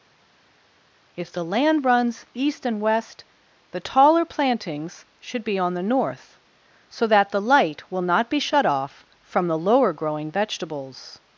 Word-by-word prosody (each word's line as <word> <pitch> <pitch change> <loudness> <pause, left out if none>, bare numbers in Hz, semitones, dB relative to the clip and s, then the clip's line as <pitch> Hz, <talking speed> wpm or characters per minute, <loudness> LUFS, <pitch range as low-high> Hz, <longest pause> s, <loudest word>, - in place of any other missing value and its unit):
If 175 -1 -9
the 175 -1 -6
land 280 - +1
runs 245 -2 +1
east 275 +2 -3
and 220 -4 -2
west 220 +1 -2 0.5
the 180 - -7
taller 290 - +5
plantings 205 - -4
should 245 -3 -8
be 205 -4 -2
on 180 0 -1
the 175 - -4
north, 255 +6 -3 0.5
so 235 -3 -2
that 200 -3 +4
the 200 -1 -1
light 245 - +3
will 185 0 -3
not 180 +8 +1
be 295 - +1
shut 285 0 +2
off 135 0 -2 0.2
from 195 -3 -2
the 160 -2 -1
lower 220 +2 +3
growing 155 0 -5
vegetables. 155 - -6
210 Hz, 155 wpm, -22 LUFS, 175-250 Hz, 0.5 s, taller